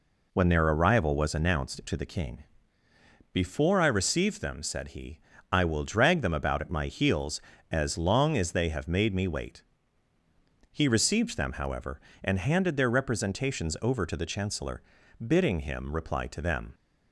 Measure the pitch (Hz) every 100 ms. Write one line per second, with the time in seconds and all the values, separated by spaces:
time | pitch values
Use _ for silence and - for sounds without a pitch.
0 | _ _ _ 98 87 85 80 78 87 117
1 | 78 71 76 78 85 82 65 - - 71
2 | 73 - 67 64 - _ _ _ _ _
3 | _ _ _ 92 87 - 156 196 160 104
4 | - 165 202 - 73 65 - 73 69 -
5 | 64 - _ - _ 92 87 78 71 104
6 | 139 180 98 78 73 71 76 78 71 -
7 | 143 82 71 - - - _ 82 71 87
8 | 82 117 151 131 85 95 82 78 69 90
9 | 110 92 95 73 58 - _ _ _ _
10 | _ _ _ _ _ _ _ - 147 113
11 | - 214 233 - 67 - 69 64 65 69
12 | - - - 95 110 175 180 143 127 123
13 | 135 107 101 95 135 - 82 78 113 123
14 | 82 - - - 101 - 69 62 _ _
15 | _ _ 117 170 170 85 71 64 67 78
16 | - 67 62 - 85 67 57 - _ _
17 | _